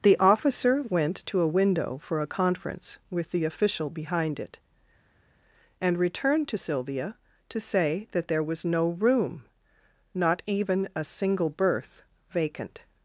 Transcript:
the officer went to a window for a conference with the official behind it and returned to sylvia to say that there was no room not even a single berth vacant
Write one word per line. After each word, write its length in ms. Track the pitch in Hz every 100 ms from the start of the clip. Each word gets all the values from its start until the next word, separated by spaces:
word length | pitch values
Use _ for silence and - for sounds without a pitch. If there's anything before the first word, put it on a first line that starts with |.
the 160 | 208 180
officer 640 | 190 220 294 - 247 269
went 420 | 247 175 151 185 -
to 140 | 190
a 120 | 160
window 460 | 175 196 170 - 135
for 200 | - 156
a 120 | 156
conference 640 | - 185 180 - - - - _
with 180 | 175 165
the 160 | 175
official 460 | 160 - 208 - 151
behind 480 | 160 151 175 160 143
it 180 | - - _ _ _ _ _ _ _ _ _ _ _ _
and 160 | 180 175
returned 500 | 180 - 269 311 294
to 100 | 208
sylvia 600 | - 143 127 135 156 - _ _ _
to 120 | 226
say 480 | - 196 156 175 214
that 160 | 180 -
there 160 | 160
was 200 | 156 160
no 260 | 170 165 170
room 520 | 170 220 262 143 143 - _ _ _ _ _ _
not 300 | 185 170 175 -
even 420 | 202 196 190 190
a 100 | -
single 460 | 151 - 196 196 165
berth 540 | - 190 120 - - _ _ _
vacant 540 | 175 156 - 110 - _ _